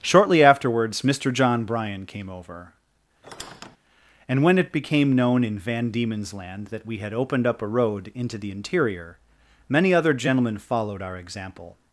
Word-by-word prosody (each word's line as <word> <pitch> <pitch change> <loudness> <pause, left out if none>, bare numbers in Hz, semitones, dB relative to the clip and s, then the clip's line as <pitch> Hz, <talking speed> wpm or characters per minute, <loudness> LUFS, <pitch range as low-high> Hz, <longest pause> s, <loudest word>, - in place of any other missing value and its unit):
Shortly 180 -3 +6
afterwards 120 -6 +4
Mister 135 0 0
John 125 -2 +1
Bryan 105 -4 -6
came 100 +1 -13
over; 90 -2 -17 1.6
and 130 +2 +1
when 180 +3 +5
it 180 - +1
became 145 -3 +1
known 125 0 +3
in 105 -3 -3
Van 115 +2 -4
Diemen's 110 -3 -5
Land 95 +1 -13
that 110 +1 -12
we 110 0 -9
had 105 +1 -9
opened 130 0 -2
up 120 -1 -2
a 105 - -5
road 110 -3 -2
into 120 -2 -7
the 105 -2 -10
interior 95 - -4 0.5
many 170 +7 +3
other 165 -2 +4
gentlemen 125 -4 -1
followed 105 -3 -5
our 95 -1 -10
'example. 95 +1 -15
115 Hz, 160 wpm, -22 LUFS, 100-130 Hz, 1.6 s, Shortly